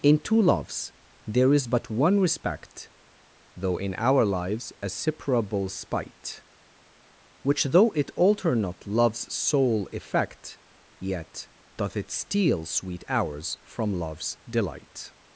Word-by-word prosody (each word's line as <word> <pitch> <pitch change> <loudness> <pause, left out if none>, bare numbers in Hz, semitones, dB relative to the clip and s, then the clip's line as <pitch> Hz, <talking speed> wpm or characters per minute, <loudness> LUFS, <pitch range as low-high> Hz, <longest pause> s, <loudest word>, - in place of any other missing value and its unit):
In 150 +1 +7
two 220 +6 +3
loves 180 - +1 0.3
there 125 +5 +4
is 145 -4 +3
but 120 0 -1
one 150 - +4
respect, 170 -4 -2 0.7
Though 90 -1 -1
in 100 -1 -4
our 130 +3 +4
lives 100 +3 -3
a 100 - -3
separable 115 - -1
spite, 95 -1 -6 1.0
Which 145 +1 +2
though 180 - +6
it 145 -5 -1
alter 185 -5 +4
not 100 -4 -3
love's 115 +2 +1
sole 125 -9 +2
effect, - - -4 0.4
Yet 95 -3 -6 0.3
doth - - -3
it - - -5
steal 170 - +1
sweet 90 +1 -3
hours 75 +1 -2
from 105 -2 -3
love's 80 -4 -4
delight. - - -4
115 Hz, 125 wpm, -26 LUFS, 95-145 Hz, 1.0 s, In